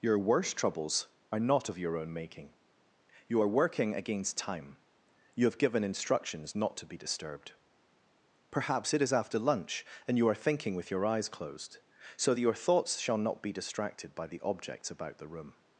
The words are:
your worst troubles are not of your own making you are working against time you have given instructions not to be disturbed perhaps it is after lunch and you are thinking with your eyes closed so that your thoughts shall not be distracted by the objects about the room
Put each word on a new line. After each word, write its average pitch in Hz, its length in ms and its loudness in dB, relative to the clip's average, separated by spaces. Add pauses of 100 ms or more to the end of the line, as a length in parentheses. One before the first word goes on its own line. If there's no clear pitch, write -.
your 110 140 6
worst 113 400 2
troubles 80 560 -2 (180)
are 107 80 -2
not 123 300 2
of 90 100 -6
your 85 200 -2
own 82 160 -6
making 82 420 -10 (720)
you 117 140 4
are 104 80 6
working 117 480 2
against 98 420 -4
time 78 400 -6 (580)
you 120 120 4
have 113 100 2
given 113 260 4
instructions 95 720 -2
not 107 220 0
to - 80 -12
be 87 140 -12
disturbed - 540 -8 (960)
perhaps 131 420 0
it 147 80 2
is 131 100 2
after 117 280 2
lunch 113 480 0 (200)
and 123 120 4
you 117 100 8
are 107 160 0
thinking 143 300 0
with 87 160 -6
your 95 120 0
eyes 110 260 0
closed - 500 -10 (360)
so 127 200 4
that 120 100 2
your 113 100 6
thoughts - 460 2
shall 113 180 0
not 107 240 0
be 101 120 -4
distracted - 600 -6
by 82 140 -6
the 82 140 -10
objects 87 500 -6
about 80 260 -10
the 78 100 -12
room 78 280 -12 (240)